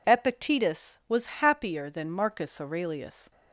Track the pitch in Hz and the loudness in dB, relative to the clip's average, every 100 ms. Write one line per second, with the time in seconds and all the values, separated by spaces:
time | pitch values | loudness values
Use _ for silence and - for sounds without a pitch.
0 | - 240 262 240 - 285 196 156 - - | 6 6 4 -2 -2 2 2 0 -10 -16
1 | _ 233 233 - 302 302 214 156 143 156 | _ -2 -2 2 2 4 -2 -4 -6 -6
2 | 156 180 214 214 151 - 143 165 175 151 | -4 0 -2 -2 -8 -6 -6 -4 -4 -6
3 | - - - _ _ | -8 -12 -18 _ _